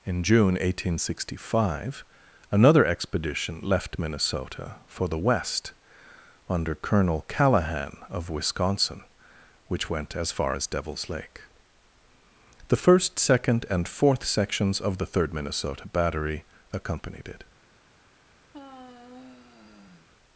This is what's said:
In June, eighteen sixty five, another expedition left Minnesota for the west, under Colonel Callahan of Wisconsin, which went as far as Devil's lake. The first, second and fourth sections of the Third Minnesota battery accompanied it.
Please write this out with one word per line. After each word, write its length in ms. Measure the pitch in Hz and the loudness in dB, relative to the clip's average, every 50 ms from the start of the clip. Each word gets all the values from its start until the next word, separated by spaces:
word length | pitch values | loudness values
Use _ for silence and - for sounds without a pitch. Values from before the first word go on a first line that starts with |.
| _ | _
In 200 | 101 90 90 85 | -2 -2 0 4
June, 340 | 87 110 113 107 95 92 80 | 6 6 8 8 6 4 2
eighteen 380 | 82 92 90 - - 92 85 | 0 0 -2 0 -2 -2 0
sixty 520 | 82 - - 85 - - - - - - - | 0 -2 -4 -4 -6 -6 -10 -10 -12 -6 -2
five, 520 | - 113 110 92 78 71 - 120 139 - - _ - - - - - - - _ | 0 2 2 2 -2 -4 -6 -8 -10 -10 -16 _ -20 -20 -20 -20 -20 -20 -8 _
another 340 | 104 98 110 139 160 165 95 | 6 8 8 10 10 8 6
expedition 760 | 78 87 - - - - 87 76 78 71 - - - 82 82 | 4 2 -2 -4 -4 -4 -2 -2 -2 -4 -4 -6 -6 -8 -6
left 380 | - 98 95 87 - - - - | 0 0 0 0 0 -4 -6 -4
Minnesota 760 | 85 78 76 71 - - - 69 65 - - - 87 87 - - - | -4 -4 -2 -4 -4 -2 -2 -4 -6 -8 -10 -12 -10 -12 -12 -16 -20
for 200 | - - - 92 | -20 -4 -4 -2
the 120 | 85 82 80 | -2 0 0
west, 540 | 90 120 120 87 - - - - - - - _ _ _ - - - - - - - - - _ _ - | 2 2 0 0 -2 -4 -6 -6 -8 -10 -18 _ _ _ -20 -20 -20 -20 -20 -20 -20 -20 -20 _ _ -2
under 240 | 92 85 80 82 78 | -2 0 0 -2 -4
Colonel 500 | - - - - 104 95 90 80 78 - | -4 -2 2 4 4 4 4 2 0 -4
Callahan 720 | - - - 143 135 123 92 80 78 82 73 69 - - - - - | -6 0 2 4 4 4 4 2 0 -4 -4 -6 -8 -10 -16 -14 -8
of 220 | - 95 85 85 | -8 -8 -6 -4
Wisconsin, 720 | 78 76 76 - - - 92 92 98 101 - - 71 - - - _ _ - - - - - - _ _ _ | -6 -4 -4 -4 -2 0 0 0 2 0 -2 -4 -4 -12 -16 -20 _ _ -20 -20 -20 -20 -20 -20 _ _ _
which 240 | _ 90 85 - - | _ -4 -4 -2 -4
went 240 | 85 78 76 - - | -4 -4 -4 -6 -6
as 160 | 85 85 - | -4 -4 -4
far 240 | - - 76 67 67 | -2 0 0 0 0
as 140 | 76 - | -4 -4
Devil's 420 | - - 76 71 78 73 - - - | -4 -4 -6 -6 -6 -8 -8 -8 -8
lake. 320 | 87 78 - - _ - - - _ - _ _ _ _ _ _ _ _ _ _ _ _ _ _ _ _ _ _ - _ - - | -8 -10 -10 -12 _ -20 -20 -20 _ -20 _ _ _ _ _ _ _ _ _ _ _ _ _ _ _ _ _ _ -20 _ 0 0
The 80 | 120 | 0
first, 420 | - - 180 180 185 - - - - | 4 6 6 6 6 4 0 -2 -2
second 460 | - - 131 123 - - 117 117 - - | 2 2 2 2 4 0 0 0 0 0
and 200 | 101 90 87 - | -2 -2 -2 -2
fourth 340 | - - 147 143 131 123 - | -2 2 2 4 4 2 -2
sections 560 | - - 110 101 - - - 104 98 95 - | -2 0 0 0 -2 0 0 0 0 0 0
of 180 | 95 101 95 | -2 -4 -2
the 80 | 92 95 | -2 -6
Third 280 | - - 95 82 73 78 | -2 0 0 0 0 -2
Minnesota 520 | 78 71 71 - - - 71 69 - - | -6 -6 -4 -6 -4 -4 -6 -6 -8 -12
battery 600 | - - 87 85 85 80 78 76 76 78 76 - _ - - _ _ | -4 0 0 0 0 0 -2 -4 -4 -4 -6 -10 _ -20 -20 _ _
accompanied 560 | - 95 _ - 85 76 - - - - - | -10 -8 _ -6 -6 -6 -6 -12 -14 -12 -14
it. 160 | - - - - - _ _ _ _ _ _ _ _ _ _ _ _ _ _ _ _ _ _ _ _ _ 294 277 269 269 262 254 254 247 240 240 247 247 254 262 262 254 247 247 240 240 226 214 214 208 202 196 190 180 82 _ 78 _ _ _ _ _ | -16 -16 -16 -18 -20 _ _ _ _ _ _ _ _ _ _ _ _ _ _ _ _ _ _ _ _ _ -20 -18 -18 -18 -20 -20 -20 -20 -20 -20 -20 -20 -20 -20 -20 -20 -20 -20 -20 -20 -20 -20 -20 -20 -20 -20 -20 -20 -20 _ _ _ _ _ _ _